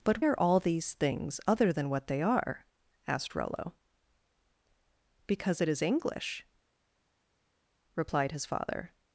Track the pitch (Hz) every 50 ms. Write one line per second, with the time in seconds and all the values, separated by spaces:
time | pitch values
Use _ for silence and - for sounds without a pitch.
0 | _ 214 214 214 311 302 269 - 175 175 180 185 180 165 170 165 - - - _
1 | 156 143 - - - 143 139 - - - 220 220 233 190 160 156 143 139 139 135
2 | - - 139 139 156 202 247 - - - - - - _ _ _ _ _ _ _
3 | _ - 139 127 - - - - - - - - - - - _ _ _ _ _
4 | _ _ _ _ _ _ _ _ _ _ _ _ _ _ _ _ _ _ _ _
5 | _ _ _ _ _ - 202 190 - 196 170 - 175 156 151 - 147 170 247 330
6 | - - - - - - - - - _ _ _ _ _ _ _ _ _ _ _
7 | _ _ _ _ _ _ _ _ _ _ _ _ _ _ _ _ _ _ _ -
8 | 160 - - 147 139 139 156 143 - - - - - - - - - - _ _
9 | _ _